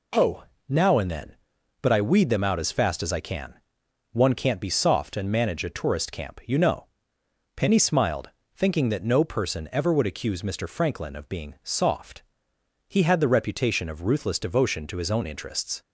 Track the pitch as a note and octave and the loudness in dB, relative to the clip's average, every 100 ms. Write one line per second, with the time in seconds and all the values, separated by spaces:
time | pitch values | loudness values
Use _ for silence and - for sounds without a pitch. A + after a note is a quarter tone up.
0 | _ A#3 A#2+ E2 - _ - C3 F#3+ C3+ | _ 2 2 0 -14 _ -2 2 4 4
1 | F#2 D#2 - - _ _ _ _ A#2+ A2 | 2 -4 -8 -20 _ _ _ _ 2 2
2 | G#2 G3+ D3 G#2+ G2 F2 D#2+ - G#2 - | 4 4 4 2 2 0 -2 0 0 0
3 | E2+ F2 - E2 B1 - _ _ _ _ | -4 -4 -4 -8 -10 -18 _ _ _ _
4 | _ A2+ C3 B2 C3+ G2 F#2+ - F3 G2 | _ 2 2 4 -2 -2 -4 0 2 2
5 | - - G2 A2 A2+ E2+ F2 - D3+ E2+ | 0 -6 -2 0 0 -2 -6 -4 -2 -2
6 | - - C#2+ - - C#3 E3+ E2+ - _ | -4 -8 -12 -12 -4 0 2 0 -10 _
7 | _ _ _ _ _ - C3 A3 - D3 | _ _ _ _ _ -2 2 4 4 2
8 | F#2 C#2+ - _ _ _ G3 E3+ B2 G2+ | 0 -2 -10 _ _ _ 0 2 0 0
9 | G#2 B2+ D#3+ - G2 E2 D#2 C#3 D3+ D#3 | 2 2 2 -2 -4 -6 -4 -2 2 2
10 | G#2 - A#2 F2+ G2 - F2+ - E3 - | 0 -2 -4 -2 -4 -6 -8 -2 -4 -2
11 | D2+ C#2+ D2+ F2+ D2 - - - E3+ D2+ | -10 -10 -8 -10 -10 -14 -8 0 0 0
12 | - - _ _ _ _ _ _ _ G3+ | -10 -20 _ _ _ _ _ _ _ 2
13 | E3 F3+ C#3 A#2+ A2 - A#2+ - E2 D#2 | 4 4 4 4 2 -2 0 0 -4 -4
14 | F2+ D3 G#2 - F#2+ A2+ B2+ - D#2 F2+ | 0 0 0 -4 0 0 0 -2 -6 -6
15 | E2+ A2 E2+ D2 - - - - _ | -2 -2 -2 -8 -8 -10 -8 -12 _